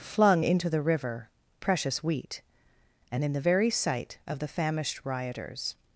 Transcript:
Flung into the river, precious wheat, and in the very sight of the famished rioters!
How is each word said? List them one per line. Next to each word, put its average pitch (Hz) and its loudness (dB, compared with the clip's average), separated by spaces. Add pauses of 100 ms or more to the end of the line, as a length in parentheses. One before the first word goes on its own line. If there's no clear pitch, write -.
Flung 196 4
into 170 2
the 156 0
river, 131 -2 (300)
precious 170 0
wheat, - -4 (680)
and 123 0
in 147 0
the 139 -2
very 185 4
sight - -4
of 139 -6
the - -4
famished 156 -2
rioters! 127 -6 (200)